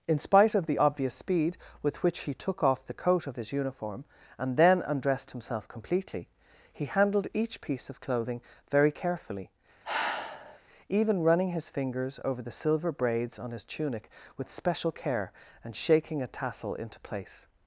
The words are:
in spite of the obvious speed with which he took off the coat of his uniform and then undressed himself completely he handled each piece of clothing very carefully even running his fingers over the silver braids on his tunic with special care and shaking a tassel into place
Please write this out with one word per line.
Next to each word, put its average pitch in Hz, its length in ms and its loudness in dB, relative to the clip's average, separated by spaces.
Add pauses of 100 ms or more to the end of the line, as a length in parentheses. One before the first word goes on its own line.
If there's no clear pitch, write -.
in 156 100 4
spite 208 380 6
of 175 120 2
the 156 140 0
obvious 139 380 2
speed 175 420 0 (240)
with - 220 -2
which 175 180 2
he 139 140 -4
took - 280 -4
off 131 220 2
the - 80 -10
coat 180 340 2
of 127 100 -8
his 113 140 -6
uniform 131 540 -4 (320)
and 127 200 -2
then 180 260 8
undressed 139 480 -2
himself 117 360 -6
completely 120 640 -4 (420)
he - 140 -6
handled 202 480 2
each 226 280 -2
piece - 280 -4
of - 120 -12
clothing 120 420 -2 (260)
very 147 220 6
carefully 147 600 -6 (1400)
even 202 340 2
running 175 260 4
his 175 200 -4
fingers 131 540 -4
over 123 200 -2
the 117 80 -8
silver 156 400 0
braids 120 480 -2
on 123 120 -6
his 113 140 -8
tunic 135 440 -6 (280)
with - 140 -6
special - 400 -2
care 110 400 -4 (320)
and 120 120 -10
shaking 156 460 2
a 127 60 -4
tassel 113 480 -6
into 110 240 -10
place - 480 -8 (200)